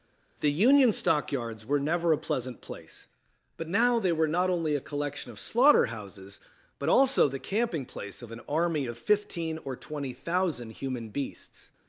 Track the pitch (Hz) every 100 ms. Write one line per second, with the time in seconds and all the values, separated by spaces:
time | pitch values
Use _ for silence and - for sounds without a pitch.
0 | _ _ _ _ 151 147 233 285 254 190
1 | 180 151 - 135 117 110 107 143 143 170
2 | 170 151 - 143 123 117 - 101 80 -
3 | - _ _ _ _ - 160 190 247 233
4 | 190 156 156 170 185 180 160 143 - 143
5 | 143 - 127 110 - 226 277 233 123 113
6 | 101 98 95 - - _ _ _ 143 214
7 | 269 - 147 131 - 202 233 156 120 117
8 | 101 - 110 117 - 151 175 160 127 117
9 | - 202 - 175 165 156 139 127 - 151
10 | 135 120 - 180 190 123 113 104 135 123
11 | 113 139 127 - - - - _